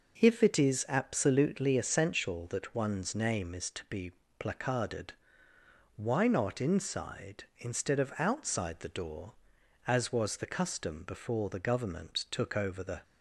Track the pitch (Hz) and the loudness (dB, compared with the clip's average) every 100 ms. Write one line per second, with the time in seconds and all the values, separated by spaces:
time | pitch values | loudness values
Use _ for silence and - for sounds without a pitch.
0 | _ - 226 226 208 - 139 131 - 135 | _ 6 6 8 4 6 4 2 0 0
1 | - - 147 131 147 - 135 131 - - | 0 2 4 6 4 2 2 2 2 2
2 | 160 - - 85 87 98 - 117 107 98 | 2 0 -2 -6 -4 -6 -4 -2 0 0
3 | 90 104 113 113 87 90 - - - 101 | -2 -2 0 0 -4 -6 -8 -10 -8 -8
4 | 90 _ _ _ 113 - - 127 101 82 | -8 _ _ _ -8 -4 -2 0 -2 -4
5 | 87 - _ _ - - - - _ - | -12 -18 _ _ -20 -20 -20 -20 _ -6
6 | 107 139 233 190 104 - 127 190 - - | 0 2 4 2 0 0 2 2 0 -6
7 | 78 - 98 101 - _ 120 117 - 139 | -8 -12 -14 -16 -20 _ -8 -4 0 0
8 | 131 - 170 294 - - 85 82 - - | 0 0 0 0 -4 -4 -4 -6 -8 -6
9 | 82 78 98 - - _ _ _ - 123 | -6 -8 -12 -18 -20 _ _ _ 0 0
10 | 117 120 107 - - - 180 - 90 78 | 2 0 0 -2 -6 -2 -2 -2 -6 -6
11 | 85 95 - 113 101 98 120 123 110 82 | -10 -10 -4 -2 -2 -2 0 0 -2 -6
12 | 82 - - - 120 107 98 90 92 87 | -6 -8 -6 -4 -2 -2 -2 -4 -8 -8
13 | - _ | -10 _